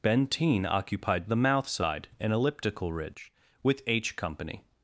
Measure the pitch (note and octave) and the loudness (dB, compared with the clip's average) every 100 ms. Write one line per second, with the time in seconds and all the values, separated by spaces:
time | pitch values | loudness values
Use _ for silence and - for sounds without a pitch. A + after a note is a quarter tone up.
0 | A2 A#2+ C3+ - E3 G#2+ F#2 G2 - G2 | 4 4 2 2 2 2 2 0 0 -4
1 | - F2+ F#2+ A#2 C3 C#3 - - E2 D2+ | 0 0 0 2 4 2 0 -2 -2 -2
2 | - - G#2+ A2 C#3 - G#2+ - F2 E2 | -10 -4 0 2 0 0 -4 -2 -4 -4
3 | D#2 - - _ _ _ C3 C3+ - A2+ | -6 -10 -20 _ _ _ 0 0 0 -2
4 | A2+ - E2 D#2 E2 - _ _ | -2 -6 -6 -6 -8 -10 _ _